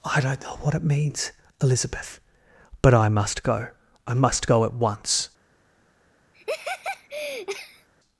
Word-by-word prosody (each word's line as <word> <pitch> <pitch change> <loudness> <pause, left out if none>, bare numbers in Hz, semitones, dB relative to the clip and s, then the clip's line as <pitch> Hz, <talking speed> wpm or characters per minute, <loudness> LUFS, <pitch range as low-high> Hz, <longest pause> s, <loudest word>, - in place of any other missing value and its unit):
"I 155 - +1
don't 135 -1 -1
know - - -11
what 150 -1 0
it 155 - -2
means 145 -2 0 0.3
Elizabeth 130 -4 0 0.6
but 135 -3 +9
I 110 -2 +6
must 105 -1 0
go - - -1 0.4
I 120 - -2
must 125 -1 +3
go 115 -2 +5
at 115 - -1
once." 115 -3 +1
125 Hz, 115 wpm, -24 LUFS, 115-145 Hz, 0.6 s, but